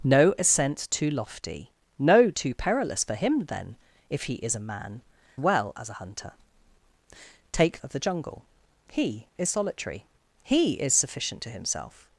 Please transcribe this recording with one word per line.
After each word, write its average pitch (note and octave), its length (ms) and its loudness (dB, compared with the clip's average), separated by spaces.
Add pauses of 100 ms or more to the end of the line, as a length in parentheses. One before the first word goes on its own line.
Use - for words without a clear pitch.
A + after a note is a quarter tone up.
No C#3 360 6
ascent D3 500 2
too D3+ 220 0
lofty G#2 580 -8 (300)
no F#3 360 8
too B2+ 180 -4
perilous G#3 480 -2
for - 140 -4
him A#3 300 0
then, F#2+ 280 -10 (340)
if - 160 -4
he C3 100 -4
is A#2+ 200 -4
a A2 60 -4
man G#2 420 -10 (360)
well C3+ 400 0
as A2 120 -12
a G2+ 100 -12
hunter! F#2+ 320 -12 (1200)
Take E3+ 320 2
of C3+ 80 -12
the C#3 80 -4
jungle. - 420 -4 (480)
He C#3 380 -4 (100)
is F3+ 100 -2
solitary. - 600 -4 (340)
He C4+ 400 2
is C3+ 140 2
sufficient - 480 -2
to - 80 -12
himself. - 560 -8 (120)